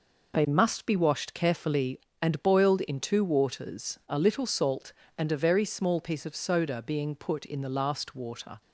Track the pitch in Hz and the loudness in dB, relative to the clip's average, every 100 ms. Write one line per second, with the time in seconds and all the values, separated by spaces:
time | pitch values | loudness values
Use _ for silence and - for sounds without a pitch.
0 | _ _ _ 160 147 147 226 - - 196 | _ _ _ 0 2 4 2 0 0 4
1 | 160 139 - - 170 165 156 143 131 135 | 4 2 -4 0 0 2 0 0 -2 -6
2 | _ _ 165 151 190 190 196 190 - 139 | _ _ -2 0 4 6 6 2 -2 -6
3 | - 208 196 143 135 - - 95 - - | -2 0 2 2 2 -2 -10 -10 -12 -14
4 | - 143 190 247 247 - 143 131 - - | -6 2 2 2 -4 0 0 -2 -8 -20
5 | - - 156 151 165 190 214 - 185 170 | -18 -6 -2 2 2 2 0 -2 0 0
6 | - 151 160 - - 175 160 120 117 151 | -2 -6 -6 -8 0 0 0 -4 -4 -4
7 | 147 143 - 156 - 139 135 135 139 143 | -2 -6 -4 -6 -4 -6 -4 -2 -2 -2
8 | - 131 120 117 - 101 _ | -8 -8 -10 -10 -14 -16 _